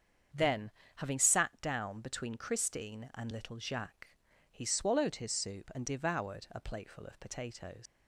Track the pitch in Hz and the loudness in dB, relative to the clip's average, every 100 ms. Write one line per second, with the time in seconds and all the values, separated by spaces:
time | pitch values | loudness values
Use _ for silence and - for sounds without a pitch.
0 | _ _ _ 143 156 113 107 _ - - | _ _ _ 4 4 4 -2 _ -20 -6
1 | 139 135 - 185 170 _ 156 127 104 104 | -2 6 8 8 6 _ 0 0 0 -4
2 | 127 - 120 113 - 226 - - 107 107 | -6 -4 -4 -4 -2 0 0 -2 -6 -8
3 | 123 - 117 110 - 117 - 127 104 _ | -10 -6 -4 -4 -8 -8 -4 -2 -4 _
4 | - _ _ _ _ - 120 - 196 269 | -20 _ _ _ _ -6 0 2 4 4
5 | 285 - 117 - 104 98 - - 123 135 | 4 0 -2 -2 -2 -6 -8 -4 -2 0
6 | 165 165 101 104 - - - 107 95 - | 2 0 -2 -6 -10 -8 -6 -6 -8 -12
7 | - - - - 123 - 90 98 123 _ | -14 -14 -10 -6 -6 -8 -12 -12 -18 _